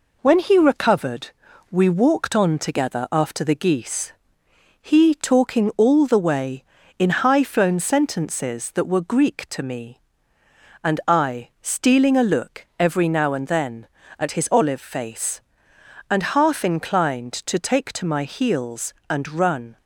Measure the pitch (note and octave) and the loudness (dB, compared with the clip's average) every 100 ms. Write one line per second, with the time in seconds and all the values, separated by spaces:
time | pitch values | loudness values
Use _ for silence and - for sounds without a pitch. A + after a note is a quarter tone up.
0 | _ _ C4 F4 - F#4+ D4+ - - G3 | _ _ 2 2 4 6 6 2 0 0
1 | C3 A#2+ - _ _ - _ F3+ F#3 F3 | -2 -10 -14 _ _ -20 _ 2 2 4
2 | C4 D#4+ - A3 F3+ D3+ - D3+ C3 A#2+ | 2 2 -2 0 2 0 -2 -2 -2 -4
3 | B2 D#3+ D#3 - D3+ D3 F#3+ C3+ - - | -2 -2 -2 -4 -4 0 0 -2 -4 -10
4 | - _ _ _ _ _ _ _ - D#4 | -10 _ _ _ _ _ _ _ 2 4
5 | D#4+ D4 - B3+ B3+ A#3+ G#3 - A3+ D4 | 4 2 2 2 2 0 0 2 4 4
6 | C#4 A3 E3+ C#3 C3+ C3 _ _ _ _ | 4 2 2 -2 -4 -10 _ _ _ _
7 | F3+ F3 B3+ C#4 C4 - F#3 F3+ - C#4 | 0 2 2 2 2 2 2 0 0 0
8 | D4 - D3+ - C3 A#2 - - D#3+ F#3 | 0 -2 -6 -6 -6 -8 -6 -6 -2 -2
9 | E3+ A#3+ C#4+ - - - C3 B2 A#2 A#2+ | -2 0 0 -2 -12 -10 -8 -10 -12 -20
10 | _ _ _ _ _ _ _ - E3 D#3 | _ _ _ _ _ _ _ -6 -2 -2
11 | - E3+ C#3 B2 A#2+ _ - - B3+ C4+ | 2 2 2 -6 -14 _ -10 -2 2 4
12 | C4+ C4 A3+ C#3 - - _ - F3 F3+ | 4 2 2 0 -2 -18 _ -2 0 2
13 | E3 D#3+ D3 C#3 C3+ E3 C3+ A2+ A2 _ | 0 0 0 -2 -4 -4 -4 -10 -20 _
14 | - - D#3 - D#3 A#3+ D3+ C3 - C#3 | -20 -8 -4 -4 0 2 2 -4 -8 -10
15 | A#2 A2+ - - _ _ _ _ - - | -10 -8 -10 -10 _ _ _ _ -20 -20
16 | - G3 F3 C#4 D#4 C#4+ F#3+ E3 - F#3+ | -4 -2 0 2 2 0 -2 -4 -2 0
17 | D#3 B2+ B2 - - - - B3+ - - | 0 -4 -10 -12 -6 -6 -2 -2 -2 -8
18 | F3 D3 C#3+ - B3+ D#3 A#2+ A#2 - _ | -4 -4 -6 -4 -2 -2 -4 -10 -12 _
19 | _ D3 C#3+ D#3 F3+ C#3 A#2 A#2 | _ -6 -6 -2 -2 -2 -10 -20